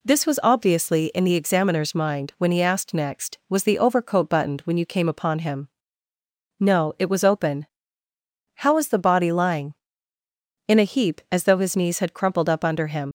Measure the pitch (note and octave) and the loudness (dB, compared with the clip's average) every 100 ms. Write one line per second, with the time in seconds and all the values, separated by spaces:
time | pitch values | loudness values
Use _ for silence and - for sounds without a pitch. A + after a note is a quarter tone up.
0 | - D4 - C#4+ A3+ B3 G3 E3+ - D#3+ | 2 2 2 0 2 2 2 0 0 -2
1 | D#3+ - F#3 F3 D3+ F#3 G3 E3 D3+ E3 | 0 0 0 0 0 0 0 0 -2 -4
2 | D#3 C#3+ C#3 _ F3 F3 F3 F#3+ - E3 | -4 -4 -8 _ -2 0 0 -2 -4 -6
3 | C#3+ - - - _ F#3+ G#3+ G3+ A#3+ A#3+ | -6 -8 -12 -14 _ -2 0 2 2 0
4 | A#3 G3 E3+ D#3+ C#3+ C#3+ - E3+ E3+ F#3 | 0 -2 0 -2 -2 -6 -4 -4 -2 -2
5 | E3+ D3+ E3+ D#3 D#3 C#3 C#3+ _ _ _ | -2 -2 -4 -4 -4 -8 -10 _ _ _
6 | _ _ _ _ _ _ G3 F#3 D#3 - | _ _ _ _ _ _ 2 2 0 -2
7 | F#3 F#3+ G3 G3+ D#3+ C#3+ - _ _ _ | -2 2 2 2 -2 -4 -10 _ _ _
8 | _ _ _ _ _ - C#4 D#4 - G3+ | _ _ _ _ _ -4 0 0 0 0
9 | F3+ F3+ F3 E3+ F3+ D#3+ C#3+ - _ _ | 2 2 2 0 0 -2 -6 -14 _ _
10 | _ _ _ _ _ _ - G#3+ G3+ C4+ | _ _ _ _ _ _ 2 2 4 0
11 | G3+ - _ F3+ - F#3 F#3+ F#3+ F3 F3 | -2 -2 _ 0 2 2 2 0 -2 -2
12 | F3 - F#3+ F3+ E3 D#3+ C#3 D#3 D#3 D3+ | -6 -2 -2 0 0 0 0 -2 -4 -4
13 | C#3+ | -6